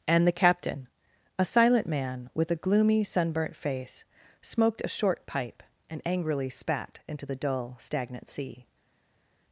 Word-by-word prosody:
And 170 +2 +5
the - - +7
captain, 175 -6 +2 0.5
a 185 - +3
silent 235 0 +5
man 130 -5 -4
with 160 +1 0
a 170 - +2
gloomy, 215 +5 +3
sunburnt 165 -5 -1
face, 130 -3 -6 0.4
smoked 225 -1 +2
a - - -2
short 195 -4 0
pipe 130 -4 -5 0.3
and 160 -2 -8
angrily 155 -6 -1
spat 130 - -3
into 150 -2 -7
the 135 -1 -5
dull, 130 -3 -3
stagnant 125 -3 -5
sea. 130 -3 -6
160 Hz, 145 wpm, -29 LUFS, 130-180 Hz, 0.5 s, the